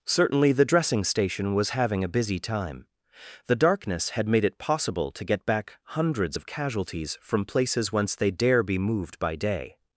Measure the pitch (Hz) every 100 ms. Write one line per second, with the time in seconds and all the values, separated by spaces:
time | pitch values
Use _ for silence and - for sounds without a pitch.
0 | - - 175 139 143 131 139 170 160 113
1 | 95 - 95 - 98 101 104 127 120 98
2 | 92 120 104 92 - 107 87 65 - _
3 | _ - - - - 120 160 196 - 85
4 | - - 107 113 101 _ - 156 - 92
5 | 71 - 90 101 - 107 - - - 156
6 | 165 127 85 76 - - 143 110 92 87
7 | 76 - - 107 98 135 127 120 107 107
8 | 101 - 101 90 120 123 101 95 98 110
9 | 87 - 85 80 104 90 64 _ _